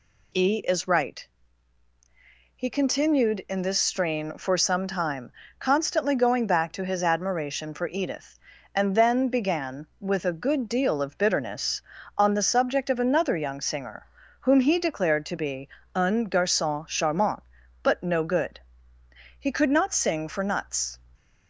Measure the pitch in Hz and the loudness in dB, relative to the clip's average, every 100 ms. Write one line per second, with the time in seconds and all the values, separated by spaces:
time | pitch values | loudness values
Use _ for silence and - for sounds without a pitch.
0 | _ _ _ 185 185 214 - 180 - 170 | _ _ _ 0 2 2 0 -2 2 0
1 | 135 - - _ _ _ _ _ _ _ | 0 -10 -20 _ _ _ _ _ _ _
2 | _ _ _ _ _ _ 254 285 269 277 | _ _ _ _ _ _ -4 0 0 2
3 | 311 294 226 208 - 190 185 196 - - | 2 4 4 0 -4 -2 -2 -2 -2 -2
4 | 170 151 156 - - 185 - 185 190 185 | -2 -2 -6 -6 0 0 2 0 -2 -2
5 | 160 135 120 - - _ - 285 311 - | -2 -4 -8 -18 -20 _ 2 2 2 -2
6 | - 262 240 247 214 170 165 - 185 185 | 0 2 4 2 2 2 0 -4 -4 0
7 | 175 165 185 175 147 - 156 151 175 190 | 2 2 0 -4 -4 -6 -8 -6 -6 -4
8 | 170 107 - _ - - _ 196 202 196 | -6 -6 -14 _ -20 -20 _ 0 2 4
9 | 226 247 262 247 190 160 135 135 156 _ | 4 4 2 0 0 -2 -4 -8 -14 _
10 | 196 196 185 165 240 302 226 247 269 147 | -2 0 0 -2 -2 -2 0 0 0 0
11 | 143 - 208 175 113 107 - - - - | -2 0 0 0 -2 -6 -6 -8 -12 -20
12 | - - 208 208 202 240 254 269 269 240 | -8 2 2 2 2 0 2 -2 0 0
13 | 247 294 311 175 143 139 - 147 123 104 | 2 2 2 0 -2 -4 -6 -6 -8 -14
14 | - _ - _ - 269 254 339 339 - | -18 _ -20 _ 4 4 6 2 0 0
15 | 175 151 151 165 151 135 139 - - 185 | 2 2 -2 -4 -4 -6 -12 -20 -6 0
16 | 180 220 214 180 180 - 160 147 160 - | 2 0 2 0 2 0 0 -2 -4 -2
17 | 160 160 208 131 _ - - - 277 - | 0 2 0 -2 _ -20 -20 -4 -2 0
18 | 180 170 160 175 135 - - - - - | 0 0 0 0 -2 -8 -20 -20 -20 -20
19 | _ - - - 277 - 294 294 381 - | _ -20 -20 -8 -6 0 2 2 2 -2
20 | 214 156 156 - 196 165 - - - - | -2 -2 -6 -4 -2 -2 -4 -6 -6 -10
21 | - - _ _ | -20 -20 _ _